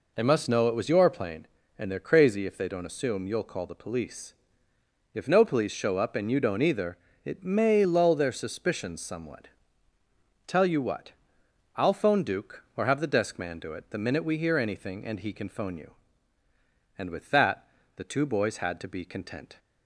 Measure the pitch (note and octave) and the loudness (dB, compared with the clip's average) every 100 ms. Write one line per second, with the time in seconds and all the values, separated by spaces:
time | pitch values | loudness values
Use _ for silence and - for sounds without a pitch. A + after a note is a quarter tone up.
0 | _ - A#2 D#3 - A#2 A#2 A#2 G#2 F3 | _ -2 2 2 4 2 2 0 2 4
1 | F3+ - F2 D#2+ - _ _ - G2+ F#2+ | 4 2 -8 -8 -16 _ _ -10 -6 -6
2 | - E3 C#3+ G2+ F#2+ - F#2 F#2 F2 - | 4 8 8 4 -6 -6 -6 -6 -8 -6
3 | C3 G2 F#2 A2 G2 G2 F2 E2+ - B2 | -4 -4 -2 -4 -4 -8 -8 -10 -4 -4
4 | G#2 - - _ _ _ _ _ _ _ | -4 -10 -20 _ _ _ _ _ _ _
5 | _ A2 B2+ F#3+ A3+ B2+ G#2 - A2 F#2 | _ -10 2 4 6 2 0 -2 -2 0
6 | G#2+ A#2+ G#2 C3+ B2 G2 D#3+ A#2 F2 - | -2 -2 -2 0 0 2 0 0 -4 -8
7 | _ _ - - F3+ G3+ A3 G#3+ F#3+ E3+ | _ _ -10 -10 -4 0 4 4 4 4
8 | E3+ D3+ C#3 - A#2 - F3+ D#3+ F#2+ E2+ | 4 4 0 -2 -8 -4 -4 -4 -8 -10
9 | - E2 D#2+ C2 - _ _ _ _ _ | -10 -12 -12 -18 -20 _ _ _ _ _
10 | _ _ _ _ - F3+ F#3+ D#3 A#2 D#2+ | _ _ _ _ -2 2 4 2 0 -4
11 | - _ _ _ _ _ _ - D#3+ G3+ | -10 _ _ _ _ _ _ 2 2 4
12 | G#3+ G#3 A2 F#2+ - - _ - A2 C#3+ | 2 2 2 -4 -4 -20 _ -2 0 0
13 | D#3 B2+ G2+ - F2 E2 D#2+ D#2+ _ G#2+ | 2 2 0 -6 -8 -8 -10 -10 _ -4
14 | A2 D3 D#3+ D#3 E3 D#3+ A2 F#2+ G2+ F#2+ | 0 0 -2 -2 0 0 -2 -4 -8 -10
15 | A2+ G#2 G#2 - G2+ - G2 E2+ C#2 _ | -8 -6 -8 -8 -10 -6 -8 -8 -14 _
16 | _ _ _ _ _ _ _ _ _ - | _ _ _ _ _ _ _ _ _ -12
17 | F#2 D#2+ - C#3+ G#2+ - _ _ _ - | -8 -10 0 4 4 0 _ _ _ -14
18 | - C#3 D3 G#2 G#2 - F2 E2+ F#2 F#2 | -8 -4 -2 0 -2 -2 -6 -6 -8 -10
19 | E2+ G2+ F2+ D#2+ - - _ _ | -8 -10 -10 -16 -16 -20 _ _